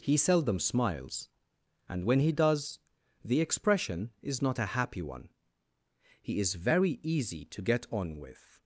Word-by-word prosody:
He 145 Hz, +1 st, +2 dB
seldom 150 Hz, -, +4 dB
smiles, 85 Hz, -, -1 dB, 0.6 s
and 90 Hz, 0 st, -5 dB
when 125 Hz, +4 st, +5 dB
he 155 Hz, +4 st, +4 dB
does, 155 Hz, -1 st, +2 dB, 0.5 s
the 125 Hz, +7 st, +2 dB
expression 120 Hz, -, +1 dB
is 140 Hz, -3 st, -3 dB
not 130 Hz, -3 st, 0 dB
a 110 Hz, -, 0 dB
happy 125 Hz, -7 st, -2 dB
one. 65 Hz, -6 st, -10 dB, 0.9 s
He -, -, -4 dB
is 95 Hz, -2 st, +2 dB
very 160 Hz, -, +2 dB
easy 125 Hz, -, -3 dB
to 105 Hz, -, -11 dB
get 120 Hz, +4 st, 0 dB
on 85 Hz, -8 st, -4 dB
with." 75 Hz, -, -17 dB
120 Hz, 150 wpm, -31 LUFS, 90-150 Hz, 0.9 s, when